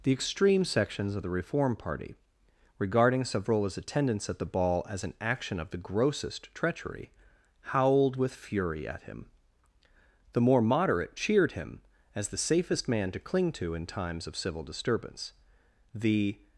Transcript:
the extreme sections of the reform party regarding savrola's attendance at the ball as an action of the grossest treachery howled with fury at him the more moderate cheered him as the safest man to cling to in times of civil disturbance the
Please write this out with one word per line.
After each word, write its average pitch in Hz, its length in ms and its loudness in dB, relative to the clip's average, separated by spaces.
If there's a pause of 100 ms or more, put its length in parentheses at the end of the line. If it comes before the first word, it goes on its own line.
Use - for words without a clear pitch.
the 135 80 4
extreme 190 540 4
sections 101 500 0
of 101 60 -2
the 90 80 -4
reform 120 460 0
party - 400 -8 (640)
regarding 117 420 4
savrola's 107 560 0
attendance 117 540 0
at 92 80 -6
the 90 80 -2
ball 90 420 2
as 95 140 -6
an 90 180 -8
action 113 380 -4
of 80 100 -6
the - 80 -8
grossest 107 800 -2
treachery - 560 -6 (540)
howled 135 520 4
with 131 160 0
fury 82 540 -4
at - 160 -8
him 55 260 -14 (1040)
the 120 80 2
more 123 220 6
moderate 120 540 0
cheered 202 360 2
him 73 300 -10 (340)
as 104 140 -4
the - 80 -6
safest 175 500 0
man 104 240 0
to - 80 -8
cling 185 320 0
to 85 240 -4
in 80 100 -4
times 85 400 -6
of 76 120 -10
civil 80 260 -6
disturbance - 720 -6 (600)
the 107 440 0 (200)